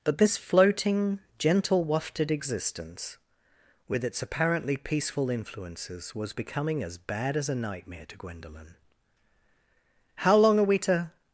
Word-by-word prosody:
But 150 -1 0
this 210 -1 +5
floating, 200 +1 +3 0.2
gentle 185 - +3
wafted 155 0 -2
existence, 115 - -5 0.7
with - - -3
its - - -3
apparently 160 -4 -1
peaceful 145 -1 -2
influences, 90 -6 -8
was 105 -1 -6
becoming 150 +4 -4
as 85 +1 -10
bad 110 +11 -4
as 150 -1 -2
a 140 - -1
nightmare 90 -8 -8
to - - -16
Gwendolen. 85 -2 -16 1.4
"How 185 +3 +5
long 215 0 +7
are 205 - +4
we 200 0 +5
to 175 -4 0
145 Hz, 130 wpm, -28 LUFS, -, 1.4 s, long